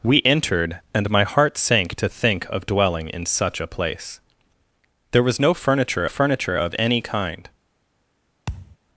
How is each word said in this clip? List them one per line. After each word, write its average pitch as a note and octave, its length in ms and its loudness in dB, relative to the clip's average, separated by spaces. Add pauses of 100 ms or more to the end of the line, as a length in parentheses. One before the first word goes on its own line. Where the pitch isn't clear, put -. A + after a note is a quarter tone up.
We B2+ 220 4
entered, F2+ 540 0 (160)
and G#2 140 0
my G#2 140 6
heart C#3+ 340 2
sank A2+ 380 0
to G2 140 -2
think G#2 400 -2
of - 160 -6
dwelling F2 440 0
in F2 180 -8
such - 340 -2
a E2+ 60 -4
place. - 520 -8 (920)
There B2 120 6
was B2 160 0
no C#3+ 140 4
furniture C3+ 540 0
furniture B2+ 520 0
of E2+ 200 -2
any A#2 240 0
kind. F#2 480 -6 (1500)